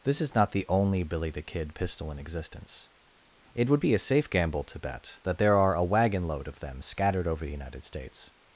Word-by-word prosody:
This 140 +3 +2
is 150 -4 -1
not 105 -2 +4
the 100 -1 -1
only 95 0 +3
"Billy 80 0 -3
the 75 - -8
Kid" 80 -1 -7
pistol 85 -3 -4
in 75 - -9
existence. 80 +3 -9 0.6
It 120 +1 +1
would 145 0 +5
be - - +4
a - - +5
safe 145 +3 +3
gamble 80 -6 +1
to - - -12
bet - - -9
that - - -2
there 105 -1 +6
are 95 -1 +5
a 85 +1 +2
wagon 100 -1 +3
load 75 -3 -5
of 75 - -13
them 65 -1 -10
scattered 95 +3 +1
over 80 -1 -2
the 70 - -6
United 70 -2 -11
States. - - -9
90 Hz, 225 wpm, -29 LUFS, 75-100 Hz, 0.6 s, there